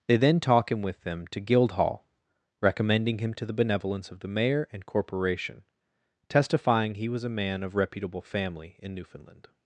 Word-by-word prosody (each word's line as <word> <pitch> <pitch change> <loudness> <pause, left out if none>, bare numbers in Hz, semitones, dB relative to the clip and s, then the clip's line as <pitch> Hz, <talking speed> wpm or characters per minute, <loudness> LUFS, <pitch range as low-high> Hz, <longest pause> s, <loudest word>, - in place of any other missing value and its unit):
They 120 - +7
then 150 +8 +6
talk 120 -6 +4
him 115 -3 0
with 95 0 -6
them 85 -1 -7
to 100 - -8
Guildhall, 120 +1 +2 0.5
recommending 110 +3 +2
him 115 0 -3
to 115 - -7
the 115 - -6
benevolence 100 -4 -1
of 90 - -16
the 95 - -10
mayor 125 +9 +1
and 95 -2 -13
corporation, 95 -3 -3 0.7
testifying 125 -7 +3
he 110 +3 -4
was 120 0 -4
a 120 - -3
man 95 -4 -3
of 95 +1 -8
reputable 100 -2 -2
family 85 -6 -6
in 100 0 -11
Newfoundland. 90 -1 -16
105 Hz, 175 wpm, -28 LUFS, 95-115 Hz, 0.7 s, They